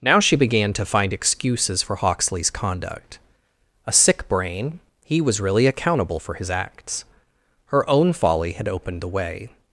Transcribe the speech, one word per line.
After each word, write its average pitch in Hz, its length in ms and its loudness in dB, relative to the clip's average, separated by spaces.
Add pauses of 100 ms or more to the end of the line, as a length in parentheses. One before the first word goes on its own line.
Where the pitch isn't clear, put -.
Now 151 180 6
she - 160 4
began 117 380 2
to 101 120 -4
find 101 280 0
excuses - 680 -2
for 101 140 -4
Hawksley's 90 540 -2
conduct. - 680 -6 (680)
A 110 60 -6
sick - 360 2
brain; 95 520 -4 (220)
he 160 180 0
was 117 200 2
really 101 260 4
accountable 120 540 0
for - 160 -8
his 90 160 -8
acts. - 540 -8 (640)
Her - 220 0
own 156 240 4
folly 85 400 0
had 107 160 -6
opened 90 320 -6
the 92 80 -6
way. 92 420 -6 (220)